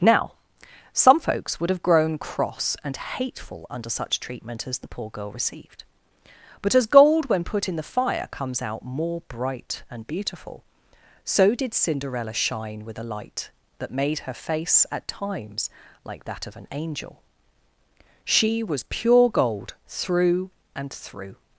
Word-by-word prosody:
Now 225 +5 +5 0.6
some 260 +4 +9
folks - - -2
would 170 - -2
have 185 -2 -1
grown 160 -2 +4
cross - - -2
and 140 -2 -5
hateful 255 0 -7
under 115 -1 -8
such - - -1
treatment 120 -1 -8
as 130 -1 -3
the - - -15
poor 110 - -9
girl 105 -1 -8
received; - - -5 0.8
but 200 - +2
as 255 -3 +5
gold 295 +5 +8
when 175 - +2
put 200 +2 -2
in 180 - -3
the 155 - -4
fire 255 +9 -1
comes 130 -2 -4
out 110 -3 -5
more 165 +6 -4
bright 125 0 -6
and 115 -2 -11
beautiful, 190 +7 -7 0.6
so 200 +2 +5
did 255 -3 -4
Cinderella 135 -7 -1
shine 110 -2 -2
with 110 -1 -11
a 115 - -7
light 105 -2 -7 0.3
that - - -7
made 140 +3 -1
her 130 - -8
face 160 +5 +4
at - - -6
times 155 - -5 0.4
like - - -11
that - - -8
of - - -13
an - - -15
angel. 150 +1 -7 1.0
She 225 0 +3
was 150 - -3
pure 245 +1 +5
gold 110 - -1
through 180 +1 +1 0.2
and 140 -1 -7
through. 95 -1 -12
155 Hz, 155 wpm, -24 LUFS, 120-200 Hz, 1.0 s, some